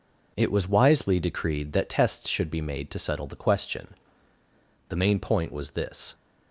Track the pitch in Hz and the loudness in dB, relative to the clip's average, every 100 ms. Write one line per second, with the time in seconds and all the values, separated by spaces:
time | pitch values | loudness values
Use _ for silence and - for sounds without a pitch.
0 | _ _ _ - 113 101 90 101 135 151 | _ _ _ -2 2 2 2 4 6 4
1 | - 92 82 - 85 73 76 95 98 - | 2 0 0 -2 -2 -2 0 -2 -2 0
2 | 123 - - - 82 80 76 69 73 82 | 0 0 -4 -2 -2 -2 -4 -4 -6 -6
3 | - 76 71 73 - 101 - - 76 - | -4 -4 -6 -2 2 2 0 -8 -10 -20
4 | _ _ _ _ _ _ _ _ _ 87 | _ _ _ _ _ _ _ _ _ 0
5 | 98 98 - 101 82 73 71 - 73 - | 2 2 2 0 0 -6 -6 -6 -6 -8
6 | - - _ _ _ | -14 -14 _ _ _